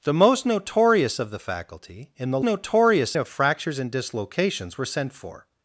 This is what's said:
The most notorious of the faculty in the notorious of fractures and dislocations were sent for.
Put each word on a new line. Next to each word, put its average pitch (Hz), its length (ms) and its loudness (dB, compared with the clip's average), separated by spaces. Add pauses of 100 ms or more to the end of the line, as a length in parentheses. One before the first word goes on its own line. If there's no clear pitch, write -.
The 147 120 0
most 214 320 6
notorious 214 720 2
of 107 100 -4
the 104 80 -8
faculty 90 760 -10
in 127 160 -6
the 135 140 0
notorious 214 720 2
of 139 120 -2
fractures 143 520 -2
and 127 100 -4
dislocations 117 880 -4
were 131 80 -6
sent 139 260 -6
for. - 360 -16 (160)